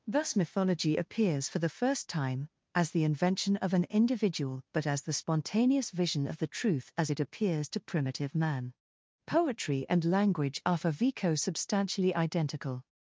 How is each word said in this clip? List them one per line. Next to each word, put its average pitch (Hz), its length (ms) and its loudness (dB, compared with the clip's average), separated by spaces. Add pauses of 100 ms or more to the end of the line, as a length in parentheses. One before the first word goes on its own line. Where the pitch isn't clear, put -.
Thus 277 280 0
mythology 185 600 2
appears 170 500 0
for - 120 -4
the 160 100 0
first 262 400 -2
time, 135 400 -2 (240)
as 175 180 2
the 160 120 2
invention 185 540 2
of 190 160 0
an 175 160 4
individual, 202 840 0
but 151 140 -2
as 143 160 0
the 156 120 -4
spontaneous 226 800 0
vision 165 360 0
of 160 100 -6
the 156 100 -2
truth - 500 -2
as 151 140 0
it 147 100 -2
appears 156 500 -2
to - 100 -4
primitive 139 540 -2
man." 139 400 -2 (520)
Poetry 233 640 0
and 175 160 2
language 175 600 2
are 175 140 2
for 170 120 0
Vico 180 440 0
substantially 185 800 -2
identical. 151 680 -2 (180)